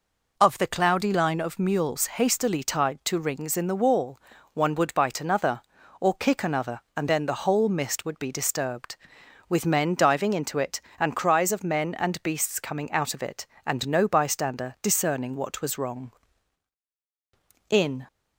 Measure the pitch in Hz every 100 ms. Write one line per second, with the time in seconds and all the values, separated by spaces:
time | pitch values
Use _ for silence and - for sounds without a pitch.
0 | _ _ _ _ 196 - 180 - 180 180
1 | 208 190 160 160 165 - 185 196 156 -
2 | - - 240 - 240 160 - 165 139 139
3 | - 175 156 135 156 175 175 190 247 233
4 | 131 135 - - _ - 151 156 170 -
5 | 135 - 151 202 147 123 _ _ - -
6 | 190 - - 277 180 143 120 120 _ -
7 | 147 156 147 127 185 202 220 175 135 -
8 | 160 156 131 139 - - 131 123 - -
9 | - - - - _ 170 165 151 156 180
10 | 151 143 202 185 147 151 135 - - -
11 | 160 135 185 160 180 208 175 151 156 -
12 | 175 170 160 156 - - - 147 147 160
13 | 147 - 123 - - - - 135 139 156
14 | 208 160 147 - 143 127 127 - 208 -
15 | 170 139 127 135 135 - 143 - 131 123
16 | 127 _ _ _ _ _ _ _ _ _
17 | _ _ _ _ _ _ _ 214 156 131
18 | 131 _ _